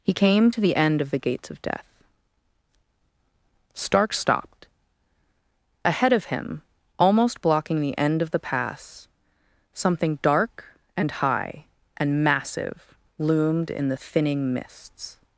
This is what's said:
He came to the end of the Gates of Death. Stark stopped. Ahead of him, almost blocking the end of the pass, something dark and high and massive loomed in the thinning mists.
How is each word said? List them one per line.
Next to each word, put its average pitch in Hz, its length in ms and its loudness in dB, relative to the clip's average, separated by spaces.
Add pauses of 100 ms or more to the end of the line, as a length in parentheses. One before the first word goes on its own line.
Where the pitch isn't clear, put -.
He 190 100 0
came 202 380 4
to 233 120 0
the 190 160 2
end 156 240 2
of 139 100 -4
the 139 80 -2
Gates - 320 -4
of - 120 -14
Death. - 220 -8 (1900)
Stark - 380 0
stopped. - 540 -4 (1160)
Ahead 247 280 2
of 214 140 0
him, - 360 -8 (360)
almost 214 420 4
blocking 156 400 2
the 143 160 -2
end 156 260 0
of 160 80 -4
the 170 80 -2
pass, - 720 -8 (640)
something 165 500 0
dark 160 420 0 (320)
and 156 140 -2
high 127 540 -4 (320)
and 147 260 0
massive - 720 -4 (240)
loomed 160 520 0
in 139 180 -4
the 131 80 -4
thinning 143 560 -2
mists. - 680 -12 (180)